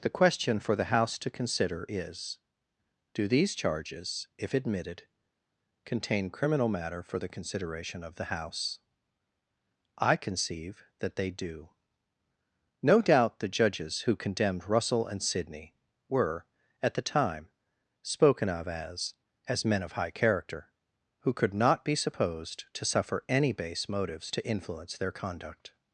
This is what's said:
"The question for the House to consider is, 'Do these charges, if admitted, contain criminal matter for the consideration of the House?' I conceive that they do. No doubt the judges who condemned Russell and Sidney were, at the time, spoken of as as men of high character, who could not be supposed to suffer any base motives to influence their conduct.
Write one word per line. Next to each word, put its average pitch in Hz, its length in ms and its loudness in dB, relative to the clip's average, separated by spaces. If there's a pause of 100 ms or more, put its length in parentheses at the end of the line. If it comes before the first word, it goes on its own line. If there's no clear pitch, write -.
"The 113 80 0
question 139 500 4
for 107 160 2
the 101 100 2
House 113 340 2
to - 100 -4
consider 90 580 -2
is, 90 500 -8 (760)
'Do 104 160 0
these 143 260 4
charges, - 760 -4 (100)
if - 160 -4
admitted, 101 520 -2 (800)
contain 101 460 -2
criminal 143 380 2
matter 87 340 -2
for - 160 -6
the 95 100 -4
consideration 87 720 -6
of 82 140 -12
the - 100 -6
House?' - 520 -6 (1200)
I 127 180 4
conceive 90 680 -6 (160)
that - 160 -4
they 95 140 -2
do. 82 440 -10 (1040)
No 196 220 6
doubt 131 380 6
the 107 80 -2
judges 92 520 2
who 110 160 2
condemned 95 480 0
Russell 113 420 2
and 98 160 -6
Sidney 78 520 -6 (340)
were, 87 380 0 (360)
at 123 120 2
the - 80 -2
time, 90 480 0 (520)
spoken - 460 4
of 85 180 -2
as 85 480 -6 (340)
as - 180 0
men 104 160 4
of 85 100 -8
high 85 180 -2
character, 90 600 0 (480)
who 127 140 0
could 104 180 2
not 120 320 2
be 151 100 0
supposed 85 800 -2
to - 120 -8
suffer - 420 0
any 135 240 2
base 85 380 -6
motives 92 420 -4
to - 160 -4
influence 90 500 -6
their 95 160 -4
conduct. 85 600 -10 (220)